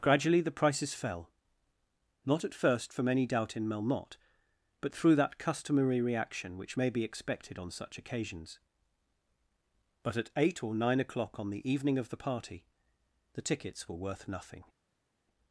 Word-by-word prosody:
Gradually 155 +5 +7
the 165 -1 -1
prices 145 -1 +2
fell; 85 -1 -6 0.9
not 145 +4 +3
at - - -4
first 120 -2 +3
from 125 - 0
any 130 0 +4
doubt 115 -3 0
in 110 -1 -2
Melmotte, 110 +5 -2 0.6
but - - -4
through 165 -1 +8
that 145 - +3
customary 135 -6 +2
reaction 110 -6 -2
which 95 +7 -6
may 130 0 +3
be 120 -1 -1
expected 110 - -6
on 90 -1 -9
such - - -9
occasions. 105 -9 -7 1.4
But 120 -1 -3
at 115 - -2
eight 160 +1 +3
or 110 -2 -3
nine 120 +4 +3
o'clock 120 -3 -4
on 105 -2 -5
the 100 +6 -5
evening 140 0 +2
of 125 -4 -3
the - - -8
party - - -6 0.7
the - - -7
tickets - - -3
were 85 - -7
worth 95 +2 -7
nothing. 90 -3 -9
120 Hz, 160 wpm, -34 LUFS, 105-140 Hz, 1.4 s, through